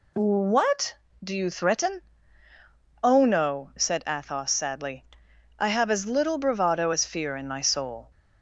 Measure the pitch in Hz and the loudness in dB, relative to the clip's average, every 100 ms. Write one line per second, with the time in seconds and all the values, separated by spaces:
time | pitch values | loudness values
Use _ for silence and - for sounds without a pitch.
0 | _ 214 214 202 196 233 494 571 - - | _ 0 2 2 4 4 4 0 -4 -10
1 | _ _ 185 196 185 - 175 220 359 381 | _ _ -8 -4 -4 0 0 2 -2 -4
2 | - _ _ - - - - _ _ _ | -16 _ _ -20 -20 -20 -20 _ _ _
3 | 247 269 262 185 147 139 139 - - 165 | 4 6 6 4 2 -2 -10 -6 -2 -2
4 | - 147 - 143 135 - 147 135 139 131 | -2 -6 -4 -6 -2 -4 -4 -4 -8 -8
5 | _ - _ - _ - 208 220 220 208 | _ -20 _ -20 _ -4 -2 0 0 0
6 | 202 262 302 320 277 220 175 165 165 160 | 0 0 0 0 -2 2 2 2 0 0
7 | - 165 151 135 135 135 - 143 131 117 | -2 -4 -4 -6 -8 -4 -4 -2 -6 -10
8 | 117 _ _ _ | -16 _ _ _